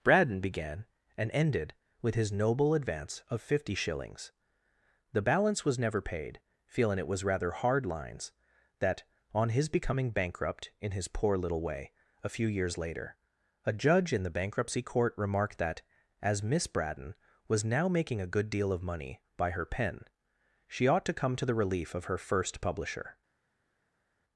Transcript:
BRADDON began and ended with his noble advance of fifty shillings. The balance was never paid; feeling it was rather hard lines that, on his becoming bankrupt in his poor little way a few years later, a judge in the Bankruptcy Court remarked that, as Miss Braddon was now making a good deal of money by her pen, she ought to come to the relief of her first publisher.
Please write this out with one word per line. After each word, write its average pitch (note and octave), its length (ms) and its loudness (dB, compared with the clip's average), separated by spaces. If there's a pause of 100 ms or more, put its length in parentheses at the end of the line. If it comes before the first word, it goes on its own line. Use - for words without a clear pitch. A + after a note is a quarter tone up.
BRADDON C#3 380 6
began E2+ 440 -4 (320)
and A2 140 0
ended B2+ 420 2 (280)
with A2+ 140 0
his A2 160 2
noble A#2+ 420 4
advance F2 560 -4
of A2+ 120 -4
fifty D3 340 -2
shillings. C2+ 560 -4 (840)
The A2 80 4
balance F#3 440 2
was B2+ 140 2
never A2 220 0
paid; D2+ 400 -8 (260)
feeling G#2+ 320 2
it D2+ 100 -2
was F#2+ 160 -2
rather F#2 260 0
hard B2+ 340 0
lines D2+ 480 -8 (480)
that, F#2 240 2 (300)
on A2+ 160 2
his C#3 180 0
becoming C3+ 420 0
bankrupt F2+ 600 -4 (100)
in G#2 120 -4
his F#2 160 -6
poor G2+ 280 2
little E2+ 240 0
way D2 320 -6 (320)
a - 40 -4
few A2+ 200 0
years F#2 300 0
later, E2 380 -6 (500)
a A2+ 60 2
judge D#3+ 400 4
in G2 120 0
the F2+ 60 -2
Bankruptcy G2+ 520 -2
Court A#2+ 360 0
remarked G2+ 400 0
that, E2 240 -2 (400)
as G2+ 200 0
Miss C3 240 0
Braddon D2+ 480 -4 (340)
was G#2+ 160 2
now C3 240 2
making E3 320 0
a F#2 60 -2
good G#2 220 0
deal G2+ 240 2
of F2+ 100 0
money E2 380 -6 (160)
by F2 140 2
her F2 160 -4
pen, - 380 -4 (640)
she - 220 0
ought E3+ 160 2
to E3+ 100 -2
come B2+ 220 0
to B2+ 100 -2
the B2 80 2
relief F#2 400 0
of F2+ 120 -4
her F#2 120 -2
first - 420 0
publisher. - 560 -4 (1200)